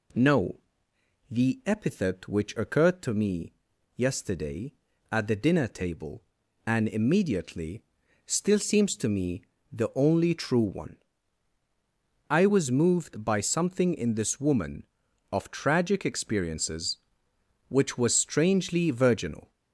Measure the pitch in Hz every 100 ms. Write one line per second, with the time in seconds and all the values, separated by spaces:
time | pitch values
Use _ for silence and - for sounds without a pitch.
0 | _ - 135 139 90 - _ _ _ _
1 | _ _ _ 113 131 - - 220 156 -
2 | 95 90 - 101 104 - 107 143 170 180
3 | - 107 104 87 - _ _ _ _ -
4 | 127 - - 87 76 73 131 _ _ _
5 | _ 110 110 104 147 175 117 - 90 82
6 | 76 - _ _ _ _ - 113 107 110
7 | 113 190 170 92 - - 80 107 _ _
8 | _ _ - - - 208 - 208 202 -
9 | 120 101 90 87 _ _ _ 113 110 135
10 | 147 165 170 160 - 123 104 80 76 -
11 | _ _ _ _ _ _ _ _ _ _
12 | _ _ _ 156 196 202 139 127 175 180
13 | - 107 107 104 - 160 180 - 180 165
14 | 120 107 107 - 143 131 76 73 - _
15 | _ _ _ 95 - - 139 160 180 196
16 | 147 - - 104 85 78 - 80 82 -
17 | _ _ _ _ _ _ _ 127 135 -
18 | 120 - - - 170 196 170 170 170 123
19 | 127 110 82 73 - _ _